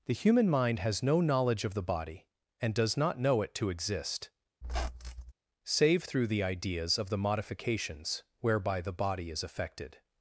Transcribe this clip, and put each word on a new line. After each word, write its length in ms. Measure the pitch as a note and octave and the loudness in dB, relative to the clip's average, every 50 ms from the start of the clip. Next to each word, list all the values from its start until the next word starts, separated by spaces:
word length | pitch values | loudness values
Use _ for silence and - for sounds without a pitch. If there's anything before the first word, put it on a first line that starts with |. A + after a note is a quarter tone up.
| _ | _
The 80 | - B2 | -4 -4
human 360 | - - G#3 A3+ B3 A3+ F#3 | 2 4 6 6 6 6 6
mind 300 | D3+ C3+ B2 A#2+ A#2 G2 | 4 4 4 2 2 2
has 240 | F2 A2+ G2+ - B2+ | 0 0 0 2 2
no 180 | C3+ D3+ F3 | 2 2 4
knowledge 420 | F3 D3+ C#3 C3 B2+ B2 A#2 G2+ - | 4 4 2 4 4 2 2 0 -2
of 120 | G#2+ F#2+ | -2 -2
the 80 | G#2 F2 | -2 -2
body, 440 | F2 F2+ E2 E2 D#2+ D#2+ F#2+ _ _ _ _ _ _ _ _ | -2 -2 -2 -4 -6 -10 -14 _ _ _ _ _ _ _ _
and 140 | - A#2 G#2 | -2 0 2
does 240 | A#2 A2+ A2 - | 2 2 2 2
not 220 | C#3+ D3 F3 - B2+ | 0 0 0 0 0
know 240 | B2 C#3 C3+ A2 G2 | 2 2 4 2 2
it 100 | - _ | -2 _
to 140 | - A2+ G2 | -2 -2 -2
exist, 600 | F2+ E2 - G2+ G#2 E2 C#2+ - - - - - _ _ _ _ _ _ - - - - - - - - - - - - - - - _ _ _ _ _ | -2 -2 -4 -4 -4 -4 -4 -6 -8 -8 -10 -14 _ _ _ _ _ _ -10 -4 -2 -2 -2 -2 -6 -10 -14 -14 -14 -14 -16 -18 -20 _ _ _ _ _
save 420 | _ - - - D3+ D#3 E3+ F3+ | _ -4 2 4 6 6 6 4
through 240 | - - - C3+ A#2+ | 0 -2 0 0 0
the 160 | G#2+ G#2+ G#2 | 2 0 0
ideas 540 | F#2+ F#2 F#2+ F2 - G2+ F2 E2 E2 E2+ - | 0 0 -2 -2 -2 -2 -2 -2 0 -2 -2
of 140 | - G#2 F#2+ | -2 0 -2
the 80 | G#2 G2 | -2 0
modifications 1040 | G2+ G2+ G#2 G#2+ - - G#2+ - - B2 A#2 G#2 - - D#2+ D2 D#2 - - - - _ _ _ | 0 0 0 0 -2 -6 -10 -6 -2 -2 -2 -2 -2 -6 -10 -10 -8 -8 -8 -8 -10 _ _ _
whereby 400 | - A#2 A2 G#2+ F#2 G2+ F#2+ F#2 | 0 2 2 2 0 0 -2 -2
the 120 | F2 G2 | -4 -6
body 360 | F2+ - G2 G2 F#2+ F2+ E2+ E2 | -4 -2 0 0 0 -2 -4 -6
is 140 | D#2 - | -6 -6
affected. 560 | - F2+ - - F2+ E2+ _ - D#2 C#2 - - _ _ _ _ | -8 -8 -6 -6 -6 -6 _ -12 -12 -12 -14 -20 _ _ _ _